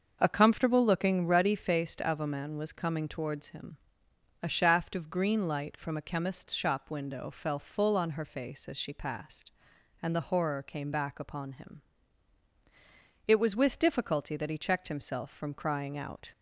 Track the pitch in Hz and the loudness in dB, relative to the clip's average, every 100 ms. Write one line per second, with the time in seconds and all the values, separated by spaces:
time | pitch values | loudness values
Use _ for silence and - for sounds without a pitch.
0 | _ _ 180 - 220 220 247 247 233 190 | _ _ 0 8 6 8 4 6 6 4
1 | 190 185 170 175 190 208 - 165 165 - | 4 2 4 4 4 0 2 0 0 -2
2 | 165 151 151 139 147 151 156 - 170 160 | -2 0 -2 -4 -6 -6 -6 -4 -2 -2
3 | 156 - 156 147 - 156 - 156 _ _ | -4 -4 -4 -4 -8 -14 -14 -16 _ _
4 | _ _ _ _ 170 - 175 170 - 185 | _ _ _ _ -4 2 4 4 2 -8
5 | 156 180 196 220 180 147 147 - - 156 | -4 0 2 2 0 -2 -4 -10 -6 -6
6 | - 170 175 185 - - 175 135 - 151 | -4 -2 -2 -4 -6 -2 0 -2 -4 -6
7 | 139 139 143 - 160 143 - - 208 202 | -6 -6 -8 -6 -4 -4 -4 2 2 4
8 | 170 147 151 139 120 139 - 135 - 147 | 0 -4 -6 -6 -8 -10 -10 -8 -8 -6
9 | 143 113 147 - - _ - _ _ _ | -6 -6 -10 -16 -18 _ -20 _ _ _
10 | 170 165 - 180 165 139 - 151 143 151 | -2 -2 0 0 2 -2 -6 -6 -2 -2
11 | 143 - 139 143 135 135 - 151 _ _ | -4 -6 -8 -6 -8 -10 -16 -18 _ _
12 | _ _ _ _ _ _ _ _ - - | _ _ _ _ _ _ _ _ -20 -20
13 | _ _ - 214 226 196 269 - 330 - | _ _ 4 4 4 4 2 4 2 2
14 | - 151 - 151 151 156 - 180 - 147 | 0 -2 0 -4 -2 -2 0 -2 -2 -6
15 | - 127 120 - 147 143 156 143 143 143 | -4 -6 -6 -8 -8 -4 -2 -2 -4 -6
16 | 139 - - _ | -8 -10 -16 _